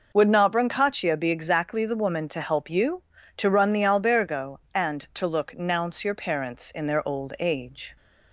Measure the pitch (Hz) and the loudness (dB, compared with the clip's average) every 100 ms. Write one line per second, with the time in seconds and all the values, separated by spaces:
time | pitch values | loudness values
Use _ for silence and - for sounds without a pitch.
0 | _ 208 208 214 202 220 247 247 277 - | _ 4 6 6 4 2 0 2 0 2
1 | 175 156 165 165 160 170 175 220 220 226 | 0 0 0 -2 0 0 0 -4 -2 -2
2 | 208 165 156 165 - 151 - 175 254 359 | 0 -2 -4 -6 -2 -2 0 0 0 -4
3 | _ - - - 202 202 202 208 202 202 | _ -20 -18 -2 2 4 4 2 2 2
4 | 220 240 185 147 135 139 _ 196 165 147 | 2 2 0 -4 -6 -12 _ -2 -2 -4
5 | - - 180 160 147 - 175 175 170 - | -8 -4 -2 -2 -4 -6 -2 -2 -2 -4
6 | 202 202 - 147 127 120 - - 147 151 | -4 -4 -4 -4 -4 -6 -8 -4 -2 0
7 | - 139 135 - 131 139 123 131 - - | -2 -6 -6 -4 -2 -2 -6 -14 -16 -18
8 | _ _ _ | _ _ _